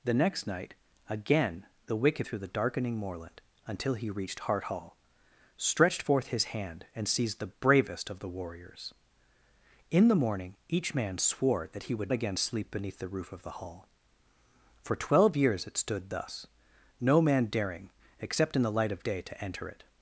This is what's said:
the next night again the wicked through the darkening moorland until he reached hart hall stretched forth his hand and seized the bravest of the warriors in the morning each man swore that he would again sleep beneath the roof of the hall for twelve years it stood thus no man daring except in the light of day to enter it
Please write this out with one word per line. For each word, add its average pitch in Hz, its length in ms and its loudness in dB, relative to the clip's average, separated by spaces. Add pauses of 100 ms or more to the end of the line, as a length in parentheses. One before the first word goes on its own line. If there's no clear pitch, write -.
the 120 120 2
next 170 320 2
night 92 260 -6 (360)
again 107 560 0 (200)
the 113 100 -2
wicked 143 320 2
through 107 180 -4
the 95 80 -6
darkening 120 500 -2
moorland 87 440 -8 (260)
until 117 260 -4
he 107 160 -4
reached 98 300 -6
hart 104 240 -2
hall - 340 -8 (600)
stretched - 440 2
forth 135 260 0
his - 180 -2
hand 90 400 -8 (100)
and 110 120 -4
seized 113 320 -2
the 101 140 -8
bravest 127 560 2
of 95 100 -10
the 95 100 -8
warriors 87 640 -12 (1000)
in 190 160 8
the 220 80 8
morning 101 400 0 (120)
each 165 280 -2
man 98 240 -2
swore 107 520 2
that 101 120 -8
he 123 100 -4
would 107 200 -2
again 113 240 -2
sleep - 360 -4
beneath 101 280 -6
the 95 80 -6
roof 95 240 -8
of 92 120 -14
the - 140 -10
hall 90 300 -14 (960)
for - 140 -2
twelve 160 420 4
years 127 280 2
it - 120 -6
stood 98 320 -4
thus - 380 -8 (520)
no 139 220 6
man 139 240 4
daring 95 460 -4 (280)
except - 380 0
in 127 60 4
the 113 80 2
light 110 200 2
of 95 120 -6
day 95 180 -2
to - 220 -10
enter 92 260 -8
it - 160 -18 (160)